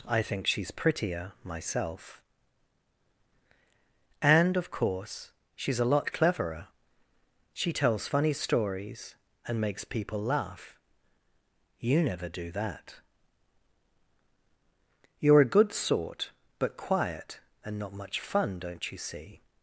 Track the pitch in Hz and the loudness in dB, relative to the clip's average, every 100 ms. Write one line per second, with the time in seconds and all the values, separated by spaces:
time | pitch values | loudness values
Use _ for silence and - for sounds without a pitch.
0 | - 117 - 101 95 - 92 - 160 - | 2 0 0 -2 -2 -2 -6 0 0 0
1 | 101 85 92 - 95 82 - 127 90 90 | -4 -4 -8 -12 -10 -8 -4 -4 -4 -8
2 | - - _ _ _ _ _ _ _ _ | -16 -20 _ _ _ _ _ _ _ _
3 | _ _ _ _ _ _ _ _ _ _ | _ _ _ _ _ _ _ _ _ _
4 | _ _ 147 156 180 185 - - 110 92 | _ _ 6 6 6 0 -4 -2 -2 -2
5 | - - - _ _ - - 120 120 143 | -8 -14 -14 _ _ -8 -4 0 2 2
6 | - - 165 170 87 80 - _ _ _ | 0 2 2 2 -4 -6 -14 _ _ _
7 | _ _ _ _ _ - 175 - 135 107 | _ _ _ _ _ -6 -4 2 2 2
8 | - 143 151 143 - 127 104 95 104 113 | 0 2 2 0 0 2 2 -4 -8 -10
9 | - - _ _ - 117 107 98 - 117 | -14 -18 _ _ -4 0 0 -2 -4 -4
10 | 101 104 110 143 90 90 - - _ _ | -2 -4 0 -2 -2 -10 -18 -20 _ _
11 | _ _ _ _ _ _ _ _ 120 151 | _ _ _ _ _ _ _ _ 0 2
12 | 147 87 87 87 87 90 107 82 - - | 2 -2 -6 -6 -6 -4 -4 -6 -16 -20
13 | _ _ _ _ _ _ _ _ _ _ | _ _ _ _ _ _ _ _ _ _
14 | _ _ _ _ _ _ _ _ _ _ | _ _ _ _ _ _ _ _ _ _
15 | _ _ 147 147 127 202 208 - - 110 | _ _ 8 8 8 6 4 2 2 2
16 | 82 - - _ _ _ 127 - - 190 | 0 -8 -12 _ _ _ -4 -2 -2 0
17 | 104 80 - - _ _ 110 104 101 98 | 0 -4 -12 -18 _ _ -8 -6 -6 -8
18 | 101 - - - 139 92 87 90 - 95 | -8 -8 -2 -2 0 -4 -6 -8 -10 -8
19 | - 80 82 107 _ _ | -10 -10 -12 -18 _ _